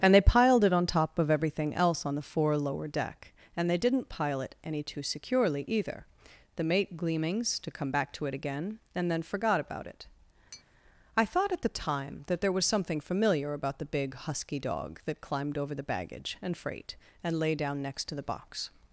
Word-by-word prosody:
And 190 0 +10
they 200 - +12
piled 245 +2 +8
it 195 -2 +7
on 175 0 +4
top 160 -1 +1
of 160 -2 +3
everything 155 -1 +1
else 170 -4 +3
on 140 0 -1
the 150 - -4
fore 150 +1 +2
lower 140 - -2
deck, 75 - -5 0.2
and 170 0 +1
they 175 - +4
didn't 245 +6 +2
pile 145 -3 -2
it 130 - -8
any 155 -2 -4
too 145 -1 -7
securely 150 - +1
either. 220 -2 -2 0.5
The 165 - -2
mate 180 +1 +2
gleamings 170 +7 0
to - - -9
come 140 -4 -4
back 145 -1 +1
to 150 - -5
it 135 - -3
again, 145 +10 -5 0.2
and 175 -1 0
then 165 0 +1
forgot 205 +5 +1
about - - -7
it. - - -15 1.1
I 225 - +7
thought 370 - +1
at 360 - -2
the 230 - +1
time 140 -1 -4
that 180 -2 -1
there 195 -1 +3
was 185 -1 +3
something 180 -7 +1
familiar 180 -4 +2
about 140 -1 -3
the 155 - -6
big 140 -3 -2
husky 145 +1 -5
dog 130 0 -5
that 155 -2 -5
climbed 145 0 -3
over 145 0 -3
the 140 - -6
baggage 90 - -5
and - - -4
freight - - -8 0.3
and 165 -1 -1
lay 160 0 +2
down 145 -2 -2
next 140 0 -5
to - - -5
the 140 -2 -7
box. - - -6
160 Hz, 210 wpm, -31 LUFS, 145-185 Hz, 1.1 s, they